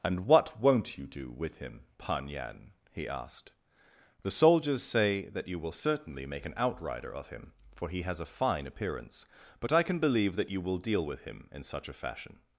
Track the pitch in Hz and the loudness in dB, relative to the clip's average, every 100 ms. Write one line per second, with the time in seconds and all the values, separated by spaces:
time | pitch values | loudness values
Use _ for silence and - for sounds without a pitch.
0 | 90 90 98 156 - 110 127 123 - - | 0 -2 6 6 6 4 6 6 2 -8
1 | 67 71 64 60 80 - 64 57 - - | -10 -8 -10 -6 -6 -6 -12 -12 -20 -12
2 | - 76 69 71 60 50 55 _ _ - | -4 -2 -2 -6 -8 -10 -20 _ _ -8
3 | 71 67 62 - - _ _ _ _ _ | -6 -6 -8 -14 -18 _ _ _ _ _
4 | _ _ 98 - 160 170 147 135 - 117 | _ _ 0 6 8 8 4 0 2 4
5 | 104 98 - 95 92 87 80 - 151 151 | 4 2 -2 -6 -4 -4 -4 -2 0 0
6 | - 67 67 71 78 - 123 - 80 60 | -4 -10 -6 -6 -6 -2 -2 -2 -6 -6
7 | 69 60 - 55 - _ - - 78 90 | -6 -10 -10 -14 -14 _ -20 -8 -4 -2
8 | 90 85 82 - 127 80 67 - 98 65 | -2 -4 -6 -2 0 0 -4 -6 -4 -4
9 | 57 - - - - - 117 160 170 180 | -8 -14 -14 -20 -20 -10 2 2 2 2
10 | 151 120 101 87 92 95 90 92 113 101 | 4 4 4 2 -2 -2 -2 -2 0 0
11 | 73 67 - 52 - 71 - 71 - - | 0 -6 -10 -14 -14 -12 -8 -8 -10 -8
12 | 65 - - - _ | -8 -8 -14 -18 _